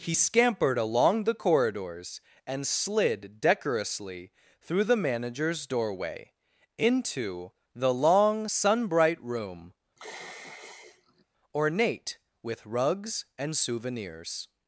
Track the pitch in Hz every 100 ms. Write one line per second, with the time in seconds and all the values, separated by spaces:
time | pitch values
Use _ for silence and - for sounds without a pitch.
0 | - 165 - 226 240 202 147 120 110 117
1 | 151 220 208 226 196 151 120 101 92 85
2 | 90 - _ _ - 135 139 - - 214
3 | 170 107 98 107 151 202 147 117 104 -
4 | 98 90 92 _ _ _ - 180 208 233
5 | 160 117 120 123 156 165 - 127 110 92
6 | 85 - - _ _ _ _ - 233 254
7 | - 139 107 90 90 _ _ 120 131 127
8 | 151 190 214 214 214 - 202 233 226 165
9 | 160 165 120 120 101 87 87 _ _ _
10 | - - - - - - - - - _
11 | _ _ _ _ _ 147 151 175 226 117
12 | - - _ _ 117 110 104 117 135 196
13 | 214 - - - 147 151 - 117 123 120
14 | 95 80 87 - - _